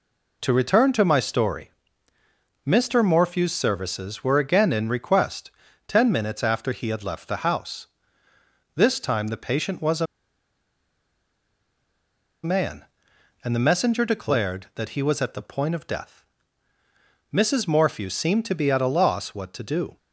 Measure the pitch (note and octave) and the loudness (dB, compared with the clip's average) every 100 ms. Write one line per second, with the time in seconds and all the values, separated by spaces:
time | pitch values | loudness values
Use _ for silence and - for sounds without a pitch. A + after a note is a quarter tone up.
0 | _ _ _ _ - B2 B2 G#3 C4+ B3 | _ _ _ _ 0 2 4 4 4 4
1 | F3+ C#3+ - C3 G#2+ D#2 D#2 _ _ _ | 4 2 2 0 0 -2 -12 _ _ _
2 | _ _ _ _ _ _ - G3+ B3 B3 | _ _ _ _ _ _ 2 2 2 2
3 | G#3 E3 F3 F#3 F3 - A#2+ F#2 F#2 - | 4 4 4 0 -2 0 -2 -2 -4 -6
4 | F#2+ G#2+ C3 C#3+ C#3+ F#3 G#3+ A2 A2 A#2+ | -8 -6 0 0 2 2 2 0 -2 -4
5 | - F#3+ G#2+ - - _ _ _ - G#3 | 2 2 2 -6 -16 _ _ _ 0 2
6 | B3 C3+ G#2+ G#2+ A#2 A2+ - A#2+ A2+ G#2+ | 4 2 -2 -2 0 0 -2 -4 -4 -4
7 | F#2+ E2 - G2+ E3+ D#3+ - - - _ | -4 -8 -6 -4 -2 -2 -6 -16 -16 _
8 | _ _ _ _ _ _ _ - B3 - | _ _ _ _ _ _ _ 2 2 2
9 | - A2 G#2 A2 - C#3 - F3+ D#3+ D#3+ | -2 -2 -2 -6 -2 -2 -2 -4 -2 -2
10 | E3 _ _ _ _ _ _ _ _ _ | -4 _ _ _ _ _ _ _ _ _
11 | _ _ _ _ _ _ _ _ _ _ | _ _ _ _ _ _ _ _ _ _
12 | _ _ _ _ E3 F#3+ A#2+ D#2 _ _ | _ _ _ _ -2 0 -2 -6 _ _
13 | _ _ _ _ B2 A#2+ C3 F3 A#3+ A#3 | _ _ _ _ -2 2 4 4 2 0
14 | A#3 A3 - C3 G2 F#2 - - A2 C#3+ | 0 -2 0 0 0 -4 -10 -8 -6 -2
15 | C#3 D3 B2+ - - - D3 E3 - F2+ | 0 0 -2 -6 -8 -4 -2 -4 -6 -8
16 | - _ _ _ _ _ _ _ _ _ | -8 _ _ _ _ _ _ _ _ _
17 | _ _ _ D#3 A3 C4+ F3 D#3 D#3 - | _ _ _ 0 0 0 2 4 2 0
18 | G2 - E3 G#3+ A3 D#3+ C#3+ C3+ B2+ D3+ | -8 -4 0 0 -2 -2 0 2 0 2
19 | F3+ F#2 - G#2 F#2 - A2 D#3+ B2+ - | 2 0 -8 -10 -10 -10 -6 -4 -4 -10
20 | _ | _